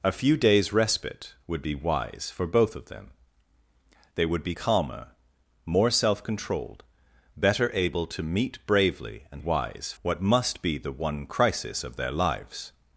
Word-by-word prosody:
A 95 - +3
few 135 +10 +3
days' 105 -8 +5
respite 110 0 0
would 85 -3 -5
be 75 0 -4
wise 80 +3 -3
for 90 - -3
both 110 +5 +3
of - - -13
them; - - -15 1.0
they - - +2
would 85 0 -1
be 85 +3 -5
calmer, - - -1 0.6
more 95 +8 +3
self 105 -3 +3
controlled, 110 -2 -6 0.5
better 105 +5 +3
able 85 -2 0
to 80 - -7
meet 110 +10 -3
bravely 100 -4 +1
and - - -15
wise - - -3
what - - -2
must 120 +6 +2
be 85 -4 -1
the 70 - -7
one 75 0 -5
crisis - - 0
of 60 -1 -11
their 65 - -3
lives. 80 -5 -3
90 Hz, 155 wpm, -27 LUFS, 80-110 Hz, 1.0 s, days